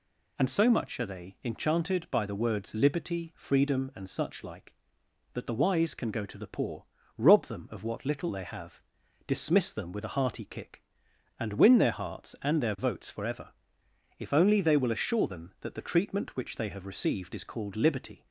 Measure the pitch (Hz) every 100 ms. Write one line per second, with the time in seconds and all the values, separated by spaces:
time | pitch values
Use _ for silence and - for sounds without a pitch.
0 | _ _ _ - 135 - 233 214 - -
1 | 104 95 90 - 120 107 156 165 165 185
2 | - 123 101 101 117 104 - 113 139 160
3 | - 170 170 _ - 139 139 135 135 117
4 | 95 - 147 - 95 85 - _ _ _
5 | _ _ _ 123 - 113 175 175 165 -
6 | 117 107 101 101 107 - 110 76 _ _
7 | _ - 123 208 - 98 - 98 110 113
8 | 131 143 117 98 90 101 85 - _ _
9 | _ _ - 135 - 185 - - 87 98
10 | 101 - 131 - 101 - - - _ _
11 | _ _ _ _ 113 104 208 247 127 101
12 | 90 90 - - 143 160 117 101 127 95
13 | - - 107 120 - _ _ _ _ _
14 | _ _ 104 143 196 208 160 151 123 110
15 | - 233 135 87 85 _ - - - 175
16 | 208 - - - 120 - 107 95 95 -
17 | 165 107 90 101 - 120 104 104 143 135
18 | - - _